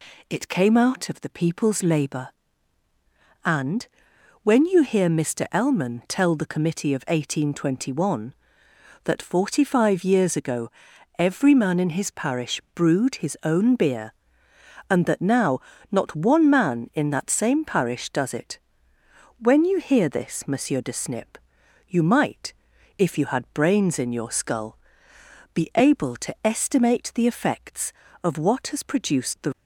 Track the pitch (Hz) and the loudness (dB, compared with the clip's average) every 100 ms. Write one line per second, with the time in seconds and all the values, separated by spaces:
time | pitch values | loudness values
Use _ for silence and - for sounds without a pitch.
0 | - - _ 170 - - 196 233 247 254 | -20 -20 _ -10 -6 2 4 6 4 0
1 | - - - - 170 - 226 208 175 156 | -8 -8 -10 -2 -2 2 0 0 0 0
2 | 139 131 131 _ _ _ _ _ _ _ | 0 -6 -12 _ _ _ _ _ _ _
3 | _ _ _ _ 180 156 135 208 - _ | _ _ _ _ -4 -2 -2 -6 -8 _
4 | _ _ _ _ - 233 339 370 269 214 | _ _ _ _ 2 4 6 4 4 2
5 | 180 160 151 - - 175 262 247 123 120 | 2 2 -2 -6 -2 0 0 0 -2 -8
6 | _ - 180 156 156 160 156 - 156 135 | _ 0 0 0 -2 -2 -2 -2 -2 -4
7 | - 160 139 - 147 143 147 131 - 135 | -2 -2 -2 -2 -2 -2 -4 -4 -6 -2
8 | 196 127 113 - _ _ _ _ - - | -2 -2 -8 -16 _ _ _ _ -20 -8
9 | - - - 180 190 - 277 262 214 190 | -4 -4 -2 -2 0 0 2 2 2 2
10 | 185 190 185 156 - 120 117 _ - - | 2 2 2 -2 -4 -6 -6 _ -20 -20
11 | _ - 175 185 285 277 196 180 180 165 | _ -2 -2 4 4 6 4 2 0 -2
12 | 202 - 151 127 120 - _ - 170 180 | -6 -6 -6 -4 -6 -8 _ 0 2 4
13 | 254 - 151 - 160 165 233 247 165 120 | 2 -2 -8 -4 -2 2 2 4 2 0
14 | 110 _ _ _ _ _ - - - 180 | -10 _ _ _ _ _ -20 -20 0 0
15 | 175 - 175 247 185 131 - - _ 196 | 2 0 0 2 2 -2 -8 -20 _ -2
16 | - 156 185 320 302 277 175 117 - - | -2 -2 2 4 4 4 2 -2 -6 -4
17 | 147 139 - - 220 294 311 180 120 120 | -2 -2 -4 -2 0 0 0 -2 -2 -4
18 | - - 135 117 - - _ _ _ _ | -6 -4 -4 -6 -12 -18 _ _ _ _
19 | _ _ - _ 226 294 349 381 - 262 | _ _ -20 _ 2 4 4 0 2 2
20 | 160 - - - - 135 - 135 123 - | 2 -2 -8 -10 -6 -6 -4 -4 -4 -8
21 | - 117 - - _ _ _ _ _ 175 | -8 -10 -12 -20 _ _ _ _ _ 0
22 | 165 262 262 - - _ _ _ _ - | 2 2 0 -6 -18 _ _ _ _ -2
23 | 180 - 139 127 - - 156 208 190 147 | 0 0 -2 -4 -6 -2 2 2 0 0
24 | 123 120 110 - - 117 107 _ _ _ | -4 -4 -4 -6 -4 -6 -6 _ _ _
25 | _ - - - - - 165 - 277 294 | _ -20 -20 -20 -6 -4 0 4 4 4
26 | 135 120 - - 214 226 - 277 240 247 | -2 -6 -10 -4 -4 -2 -2 2 2 0
27 | - - 233 - 170 120 - - - _ | -2 -2 -2 0 -4 -4 -10 -10 -10 _
28 | _ - 175 151 160 254 - 294 - 254 | _ -6 -4 -2 -2 -2 -6 -10 -4 -6
29 | - 135 - - 151 - | 0 -2 -2 -6 -6 -6